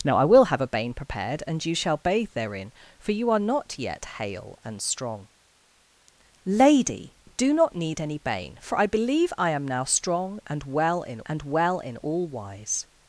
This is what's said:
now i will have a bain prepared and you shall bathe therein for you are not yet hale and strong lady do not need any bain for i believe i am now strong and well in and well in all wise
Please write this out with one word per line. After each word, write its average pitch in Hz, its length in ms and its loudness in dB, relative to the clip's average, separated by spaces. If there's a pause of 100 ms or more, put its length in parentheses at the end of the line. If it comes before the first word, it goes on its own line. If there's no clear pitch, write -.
now 131 140 4
i 127 80 6
will 233 200 10
have 147 160 0
a 131 60 0
bain 117 260 -2
prepared 120 520 -6
and 160 200 -4
you 165 100 0
shall 156 220 0
bathe 208 360 0
therein 104 380 -6 (280)
for - 120 -4
you 226 180 0
are 220 100 4
not 233 380 -2
yet 101 280 -6 (120)
hale 101 480 -8
and 107 160 -10
strong 107 460 -6 (1200)
lady 226 680 4 (100)
do 277 300 0
not 330 220 4
need 160 240 -4
any 151 180 -4
bain 92 440 -6
for - 180 -2
i 208 80 4
believe 262 500 2
i 180 140 2
am 143 160 -2
now 127 180 -2
strong 185 640 -2
and 147 180 -6
well 160 380 0
in 117 240 -10
and 156 180 -4
well 165 360 0
in 120 180 -10
all 165 300 -2
wise 104 580 -8 (220)